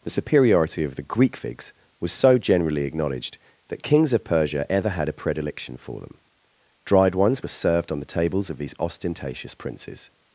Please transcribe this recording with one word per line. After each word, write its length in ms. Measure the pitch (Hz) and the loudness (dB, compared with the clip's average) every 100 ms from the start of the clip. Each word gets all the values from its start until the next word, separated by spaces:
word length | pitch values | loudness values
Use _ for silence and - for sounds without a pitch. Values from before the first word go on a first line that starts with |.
The 80 | 107 | -4
superiority 720 | - - 147 127 92 80 - | -6 2 4 6 4 2 -2
of 120 | 76 65 | -6 -6
the 60 | |
Greek 340 | 71 110 131 | -6 2 2
figs 400 | - 58 60 - _ _ _ | 0 -10 -10 -16 _ _ _
was 140 | 87 | -4
so 240 | - 131 127 | 4 6 6
generally 460 | - 90 82 73 | 4 2 2 -2
acknowledged 560 | 69 80 73 65 - - _ _ _ | -2 -4 -4 -4 -8 -14 _ _ _
that 140 | - | -10
kings 300 | - 147 156 | 2 2 4
of 100 | 120 | 0
Persia 440 | - 85 76 73 73 | 2 0 2 -2 -2
ever 200 | 98 101 | 0 0
had 180 | 87 73 | -2 -4
a 60 | |
predilection 640 | - - 76 73 - - 62 | -2 -4 -4 -6 -8 -14 -14
for 240 | - 53 | -12 -12
them: 160 | 50 - _ _ _ _ _ _ | -14 -20 _ _ _ _ _ _
dried 320 | - 95 95 | 4 6 6
ones 260 | 92 101 131 | 4 2 2
were 60 | - | -4
served 440 | - 90 85 82 | -2 2 2 0
on 80 | 73 | -8
the 60 | |
tables 440 | 71 87 82 92 92 | -4 -2 0 0 -4
of 80 | 67 | -8
these 180 | 71 - | -8 -6
ostentatious 760 | 82 - 90 82 71 - - | -6 -4 -6 -6 -8 -8 -14
princes. 560 | - - 58 - - - _ _ | -12 -12 -12 -16 -16 -18 _ _